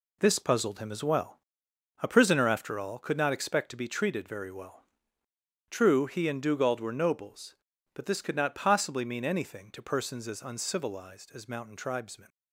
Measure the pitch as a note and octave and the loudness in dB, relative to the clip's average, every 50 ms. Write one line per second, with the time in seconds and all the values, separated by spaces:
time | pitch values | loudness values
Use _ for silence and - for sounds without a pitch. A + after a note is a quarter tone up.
0 | _ _ _ _ - G#3 - - _ - B2+ A2+ - G#2+ G2+ - A2 G#2+ G#2+ G#2+ | _ _ _ _ 4 4 4 2 _ 2 2 2 2 -4 -6 -8 -8 -8 -6 -4
1 | C#3+ D3 D#3 C3 F2 - - _ _ _ _ _ _ _ _ _ _ _ _ _ | -2 0 0 0 0 -4 -14 _ _ _ _ _ _ _ _ _ _ _ _ _
2 | - - - A#3 B3+ F#3+ F3 C#3 B2 A2+ A2 G#2+ - - A2+ G#2 G2 F#2+ A2 B2+ | -6 6 6 6 8 8 6 4 6 4 4 2 0 -8 -6 -6 -6 -6 -8 -10
3 | - - D3 D3 D3+ C#3+ C3+ - - - - D3+ - _ - A#2+ B2 A#2 - - | -4 -4 0 0 2 0 0 -2 -4 0 0 0 0 _ -8 -8 -6 -6 -2 -2
4 | G#3+ G#3 B2+ G#2+ F#2+ - A2 G#2 F#2+ F#2+ F#2 F#2+ F#2 F#2 - - _ _ _ _ | -2 0 0 -4 -6 -6 -8 -8 -8 -8 -8 -12 -12 -14 -16 -20 _ _ _ _
5 | _ _ _ _ _ _ _ _ _ _ _ _ _ _ - - A#3+ G3+ D3 C3 | _ _ _ _ _ _ _ _ _ _ _ _ _ _ 0 4 6 8 8 6
6 | C#3+ C3+ - F#3 E3+ D#3 C#3+ C3+ C3 D3+ D3+ C3+ C3+ B2 A#2+ A2 A2+ A2+ A#2 C3+ | 4 2 -2 -2 0 0 -2 0 0 0 2 4 4 4 4 2 -2 -6 -2 0
7 | E3 E3+ C#3+ - G2+ G2+ - - - - - _ _ _ _ _ _ _ _ - | 0 0 0 0 -6 -16 -14 -16 -18 -18 -18 _ _ _ _ _ _ _ _ -10
8 | - - E3+ - - - D3 D3 C#3+ C3+ - - - G3 G3+ G3+ - - C#3 C3 | -4 -4 -4 -4 -4 -4 -2 0 -2 -2 -2 0 4 4 4 4 2 -2 -2 -4
9 | B2 A#2+ A#2+ A#2+ A#2+ D3 F#3 F3+ C3 - - G2 F#2+ G#2+ - - A#2 - C#3+ C3+ | -2 -2 -4 -2 -2 0 0 0 -2 -4 -10 -18 -18 -18 -18 -18 -6 -2 -2 -2
10 | - - C3+ A#2+ A2 A#2 G#2+ - - C3+ A#2 A2+ - - - F#3 C#3+ A2 G2 F#2+ | -2 -4 -10 -8 -8 -8 -10 -10 -10 -12 -10 -6 -6 -4 -4 -2 -4 -4 -6 -8
11 | F#2 F#2 F#2+ F#2+ - - - B2 A2 A#2 A#2+ A#2 A#2 G#2+ G#2+ G2+ - C3+ B2+ B2 | -12 -14 -18 -20 -20 -16 -16 -16 -10 -8 -8 -10 -10 -12 -14 -8 -6 -4 -4 -4
12 | A#2 G#2 - - G2 - _ _ _ _ | -6 -8 -16 -20 -20 -20 _ _ _ _